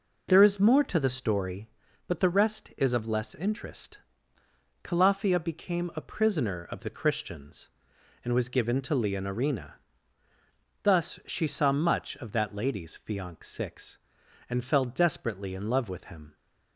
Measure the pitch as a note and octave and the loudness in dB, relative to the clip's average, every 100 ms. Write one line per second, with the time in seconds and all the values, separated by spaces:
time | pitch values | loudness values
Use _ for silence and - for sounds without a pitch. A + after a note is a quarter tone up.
0 | _ _ - F#3 G3+ G3+ G#3 C4+ C#4 E3+ | _ _ 4 8 8 6 6 6 4 2
1 | C3+ B2+ A#2 G2+ F#2 F#2 A2 _ _ _ | 2 0 0 0 0 -6 -10 _ _ _
2 | - F3+ F3+ F3+ A3 - - - C3+ A#2+ | -6 0 2 4 2 0 -16 -2 2 2
3 | A2 A2 G#2+ - G3 G#3 D#2+ - - - | 0 -2 -2 -4 -4 -2 -8 -12 -14 -16
4 | _ _ _ _ _ _ _ _ - F3 | _ _ _ _ _ _ _ _ -4 4
5 | F#3+ G3 G3+ F3+ D#3+ D#3 - F3 F3 - | 4 4 2 2 0 -6 -4 -4 -2 -6
6 | - - A3 E3+ A2 F2+ E2+ G#2 A2 - | -10 0 0 2 -2 -2 -8 -8 -8 -2
7 | D#3 - - D#2+ C#2+ - - _ _ _ | -2 -2 -8 -12 -12 -16 -18 _ _ _
8 | _ _ B2 A#2+ B2 B2+ A2+ B2+ C3 C#3+ | _ _ 0 0 2 0 2 0 0 0
9 | G#2 G2 G2 G2 C#3+ A2 D2+ - _ _ | 0 0 -2 0 0 -2 -6 -18 _ _
10 | _ _ _ _ _ _ _ _ G#3 F3+ | _ _ _ _ _ _ _ _ 2 2
11 | - - - - D#3 - C#3+ C#3 E3+ G2 | 0 -10 -10 -2 -2 2 2 2 0 -2
12 | - - A2+ A2+ G#2+ G2+ B2 A2 E2 - | -4 -12 -4 -2 -2 -2 -2 -4 -8 -12
13 | - G2 F2+ E2+ - - G#2 - - - | -6 -4 -4 -10 -10 -6 -6 -6 -14 -16
14 | _ _ _ _ _ B2 - C#3+ B2+ A#2+ | _ _ _ _ _ -4 2 0 2 2
15 | E3+ - A#2 G2 G2 F#2+ G#2 B2+ A2 F2+ | 0 2 -6 -4 -6 -4 0 0 0 -8
16 | - D#2+ D2+ _ _ _ _ | -8 -14 -14 _ _ _ _